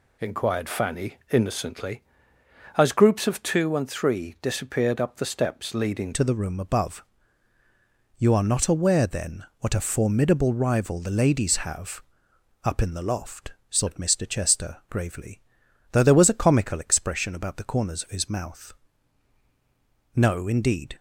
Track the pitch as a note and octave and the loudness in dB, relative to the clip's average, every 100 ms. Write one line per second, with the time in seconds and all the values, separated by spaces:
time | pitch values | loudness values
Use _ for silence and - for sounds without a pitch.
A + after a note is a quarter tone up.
0 | _ _ G#2+ F#2+ A2+ F2+ F2 - G2 E2+ | _ _ -8 -2 0 -2 -4 -4 -4 -4
1 | G2 - _ C3 G2 - F2 - F#2 - | -10 -12 _ 2 2 -4 -8 -10 -10 -10
2 | _ _ _ _ _ - - - D3 - | _ _ _ _ _ -20 -6 2 2 6
3 | G#3+ G#3+ - - - F3 D#3+ D3+ C3 - | 6 6 -4 -4 -2 0 0 -2 -4 -2
4 | D3+ G#2 E2+ - C3+ - B2+ - A#2+ A#2 | 0 0 -6 -6 -6 -6 -4 0 0 0
5 | A#2+ - C3+ - G#2+ - - A2+ A2 G2+ | -4 -4 -8 -2 -2 -2 -8 -4 -2 -2
6 | F#2+ F2 B2+ A#2 G2 F#2 F#2+ B2 D#2 - | -6 0 0 0 -2 -4 -2 -2 -2 -8
7 | _ _ _ _ _ _ _ _ _ _ | _ _ _ _ _ _ _ _ _ _
8 | _ _ A#2 A2 G2 B2 - D#3+ F#3 F3+ | _ _ 2 4 2 0 0 2 4 2
9 | G#2+ F2 D#2+ E2+ - _ - G#2+ - - | 2 -4 -8 -12 -16 _ -2 0 0 0
10 | G#2+ G#2+ D3+ D3+ C3+ A#2+ B2+ A#2 G2+ E2+ | 2 4 2 2 0 0 0 -2 -2 -8
11 | F2 G#2 C3 C3+ F#2+ - E2+ D#2+ F2+ - | -4 0 2 0 -2 -2 -4 -10 -12 -16
12 | _ _ _ _ _ _ A#2 G#2+ F#2 E2+ | _ _ _ _ _ _ -4 0 -2 -2
13 | F#2 A#2 - - - - _ - G2 - | -4 -4 -6 -16 -16 -18 _ -2 -2 -4
14 | F2+ - - - F2+ - E2 - _ - | -4 -2 -2 -2 0 0 -2 -14 _ -8
15 | F2 - - G2+ _ _ _ _ _ A#2+ | -6 -10 -16 -20 _ _ _ _ _ 4
16 | B2+ C#3+ F3+ - E3+ C3+ - E2 - - | 8 8 8 6 4 4 2 -8 -2 -2
17 | - E2+ - F2 F#2+ - - B2 G2+ D#2+ | 0 -6 -6 -6 -8 -8 -4 -2 -2 -6
18 | - F#2+ - G#2 D#2+ - - - _ _ | -10 -8 -6 -6 -8 -14 -20 -20 _ _
19 | _ _ _ _ _ _ _ _ _ _ | _ _ _ _ _ _ _ _ _ _
20 | _ B2 A#2 F2+ F#2 A#2 A#2+ F#2 - - | _ 2 2 2 -2 0 0 -2 -6 -16